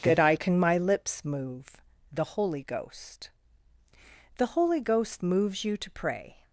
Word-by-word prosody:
That 165 0 +5
I 155 -1 +8
can 180 +3 +1
my 175 -1 +5
lips 190 -1 0
move 135 -2 -8 0.3
the 160 +2 0
Holy 170 -6 -3
Ghost?"" 155 - -10 1.1
The 250 -2 0
Holy 340 -1 +3
Ghost 225 -3 0
moves 190 +3 0
you 210 -1 -1
to - - -9
pray." - - -6
180 Hz, 145 wpm, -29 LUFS, 155-210 Hz, 1.1 s, I